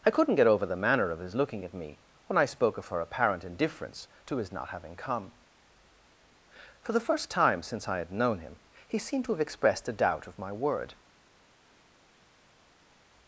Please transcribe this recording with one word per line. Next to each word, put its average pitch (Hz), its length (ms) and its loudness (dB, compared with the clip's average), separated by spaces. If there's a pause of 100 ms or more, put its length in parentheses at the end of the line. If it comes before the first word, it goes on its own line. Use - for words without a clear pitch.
I 226 80 8
couldn't 311 240 4
get 127 140 8
over 101 180 6
the 90 120 -4
manner 107 320 2
of 82 100 -4
his 90 140 -10
looking 120 300 -2
at 87 100 -12
me 78 260 -10 (280)
when 196 100 2
I 151 80 6
spoke 110 320 0
of 98 100 -10
her 87 120 -2
apparent 92 440 0
indifference 90 640 -6 (180)
to 147 120 -4
his 95 140 -6
not 69 180 -8
having 85 260 -12
come. 113 360 -6 (1500)
For - 140 -4
the 226 80 2
first 311 280 -2
time 127 320 4
since - 260 -6
I 95 100 0
had 82 140 -6
known 110 260 0
him 80 180 -14 (320)
he 226 100 -4
seemed 254 280 -4
to 233 60 -4
have 160 100 -2
expressed - 460 2
a 120 60 -4
doubt 90 320 2
of 90 120 -16
my 98 140 -8
word. 107 420 -4 (2250)